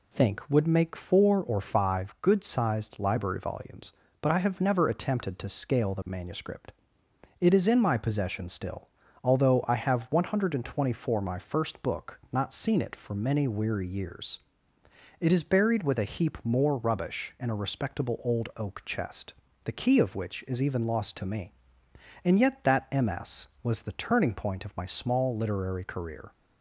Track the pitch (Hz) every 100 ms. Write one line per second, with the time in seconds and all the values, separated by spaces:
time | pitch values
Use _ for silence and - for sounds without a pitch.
0 | _ - 113 92 - 143 160 165 165 -
1 | - 185 202 202 - 101 - 107 98 92
2 | 95 - - 208 - - 117 110 110 -
3 | 98 113 101 98 - - - - - _
4 | _ _ 147 170 196 185 190 185 156 117
5 | - 127 - 90 98 - - 131 101 95
6 | 95 92 87 - - - - _ _ _
7 | _ _ - _ 175 190 180 247 196 120
8 | 117 104 90 - 87 - - - _ _
9 | _ _ 127 131 135 127 - 117 - 127
10 | 117 160 175 208 196 143 - - 135 113
11 | - 110 98 90 - 151 156 - 131 85
12 | - - _ 127 135 - - 208 - -
13 | - 101 120 147 139 104 110 104 92 98
14 | 90 - - - _ _ _ _ _ -
15 | - _ 165 175 160 190 220 233 156 120
16 | 104 - 160 - 113 123 147 135 113 104
17 | 82 - - _ 120 107 98 - 139 -
18 | 123 113 123 117 110 - 104 - - -
19 | 87 - - - _ _ - - - 262
20 | 107 98 90 - - 123 143 131 113 113
21 | 104 - 95 107 95 _ _ _ _ -
22 | - - 175 190 262 262 - 131 - 135
23 | 113 87 - - - _ 120 110 - -
24 | - 240 143 98 104 95 - - 92 -
25 | 120 127 131 110 110 101 92 92 92 95
26 | 82 76 - _ _ _